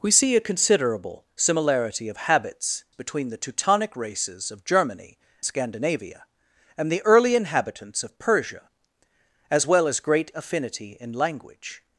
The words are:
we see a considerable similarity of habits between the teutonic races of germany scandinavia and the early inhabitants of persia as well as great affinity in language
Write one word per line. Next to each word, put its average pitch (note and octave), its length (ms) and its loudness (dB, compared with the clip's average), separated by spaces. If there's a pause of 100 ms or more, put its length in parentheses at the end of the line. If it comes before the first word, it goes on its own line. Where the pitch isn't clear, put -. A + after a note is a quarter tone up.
we G#3 60 0
see B3+ 260 4
a A3 60 6
considerable A#2+ 840 0 (100)
similarity C3 720 0
of G2+ 80 -12
habits - 720 -2
between - 380 -8
the A2+ 80 -8
teutonic G#3 580 0
races G2+ 560 -8
of G#2 140 -16
germany C#3 540 0 (260)
scandinavia B2+ 800 -4 (520)
and D#3 160 -2
the F#3 140 -2
early A#3+ 280 8
inhabitants C#3 720 -2
of - 140 -14
persia D#3+ 460 0 (840)
as D3 160 2
well E3+ 220 4
as C3 120 -2
great D#3 340 0
affinity A#2+ 680 -8
in A#2+ 140 -12
language - 680 -8 (160)